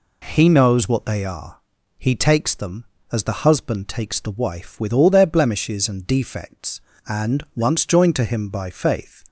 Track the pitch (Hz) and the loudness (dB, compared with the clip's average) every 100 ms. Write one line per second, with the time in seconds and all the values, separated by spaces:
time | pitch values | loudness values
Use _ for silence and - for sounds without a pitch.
0 | _ _ - - 170 156 127 123 104 117 | _ _ -4 4 6 6 4 2 0 -4
1 | - 104 98 85 - - _ _ _ _ | -2 -6 -6 -10 -14 -20 _ _ _ _
2 | 131 127 151 156 - - 95 101 - _ | -4 0 2 2 0 -8 -8 -10 -14 _
3 | _ 117 - 104 151 147 - 104 98 - | _ -6 -4 0 2 2 0 -8 -6 -8
4 | 110 - 107 101 117 87 - - 104 120 | -8 -8 -8 -6 -6 -6 -16 -6 -2 4
5 | 170 190 185 165 131 104 - 104 98 95 | 6 6 4 2 0 -2 -6 -6 -6 -8
6 | 90 131 123 95 - _ - - _ _ | -2 -2 -2 -10 -14 _ -14 -14 _ _
7 | - 107 110 139 - - 117 160 - 175 | -8 -4 -2 -2 -4 -2 -2 -2 2 4
8 | 180 156 113 117 104 101 92 - 165 104 | 4 2 -2 -4 -4 -6 -8 -4 -2 -2
9 | - _ - | -8 _ -20